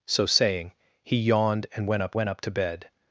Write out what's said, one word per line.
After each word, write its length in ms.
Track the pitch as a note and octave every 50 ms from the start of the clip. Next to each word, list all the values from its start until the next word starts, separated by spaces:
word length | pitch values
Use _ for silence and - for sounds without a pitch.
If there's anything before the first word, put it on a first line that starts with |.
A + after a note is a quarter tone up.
| _
So 200 | - - - G#2
saying, 480 | F#2+ - - B2 G#2 F#2+ F2+ E2+ G2+ _ _ _ _ _ _ _
he 120 | - B2+
yawned 500 | A#2+ A2 A2+ A2 G#2+ A2 G#2+ G#2+ G#2+ G#2 - -
and 120 | A2+ G#2
went 160 | G2 G#2+ G2+ F#2+
up 120 | F#2 -
went 160 | A2 A2 G2+
up 120 | G2 -
to 100 | - A2+
bed. 380 | G2 G2+ F#2+ F2 E2+ F2 - - _ _ _ _